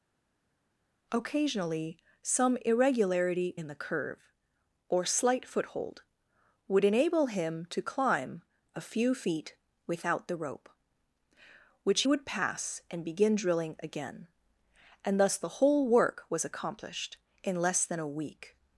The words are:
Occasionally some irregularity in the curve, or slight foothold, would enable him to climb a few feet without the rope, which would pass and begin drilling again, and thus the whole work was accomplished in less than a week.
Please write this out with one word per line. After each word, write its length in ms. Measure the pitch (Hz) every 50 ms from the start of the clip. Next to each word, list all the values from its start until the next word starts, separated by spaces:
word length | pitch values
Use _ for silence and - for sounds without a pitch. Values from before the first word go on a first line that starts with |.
| _ _ _ _ _ _ _ _ _ _ _ _ _ _ _ _ _ _ _ _ _ _
Occasionally 840 | - 233 233 - - 294 302 285 262 208 175 165 160 160 160 160 165 _ _ _ _ _
some 360 | _ - - - 254 254 254 - -
irregularity 880 | 233 226 233 254 277 269 240 202 185 180 180 180 180 175 180 180 180 -
in 120 | - 160
the 80 | 147 143
curve, 580 | _ - - 175 151 131 127 - _ _ _ _ _ _ _ _ _ _ _ _ _ _ _
or 160 | 175 180 175
slight 420 | - - - - 247 254 254 -
foothold, 560 | - - 214 - - - - - - - - _ _ _ _ _ _ _ _ _ _ _ _ _
would 180 | - 196 196 190
enable 420 | 202 208 226 294 349 339 320 294
him 400 | 247 208 196 165 160 165 165 170
to 160 | - - 196
climb 580 | 180 - - - - 247 180 151 131 117 135 170 _ _ _ _ _ _ _
a 60 | 156
few 320 | - - - 220 240 254
feet 420 | 254 254 - 190 165 156 - - - _ _ _ _ _ _
without 420 | - - - - 175 165 - - -
the 80 | 180
rope, 340 | 165 165 139 - - _ - _ _ _ _ _ _ _ _ _ _ _ _ _ _ - - - - - _ _ _
which 200 | _ 202 202 - -
would 200 | 269 294 294 285
pass 560 | - - 202 170 - - - - - - - _ _
and 120 | 180 170 160
begin 300 | 165 160 175 208 214 214
drilling 420 | 202 214 180 170 165 165 160 - -
again, 460 | - 156 - 156 139 - - - 170 _ _ _ _ _ _ _ _ _ _ _ - - - _ -
and 160 | 202 196 196
thus 160 | 196 190 -
the 220 | - - 170 - -
whole 280 | 269 285 294 294 277
work 380 | 240 226 240 180 - - - - _
was 140 | 165 165 -
accomplished 760 | 143 - - - 165 - - - - - - - - - _ _ _ _ _
in 140 | - 196 185
less 300 | 175 170 180 185 - -
than 140 | - 175 165
a 80 | 156
week. 480 | 147 143 156 151 117 - _ - - _ _ _ _ _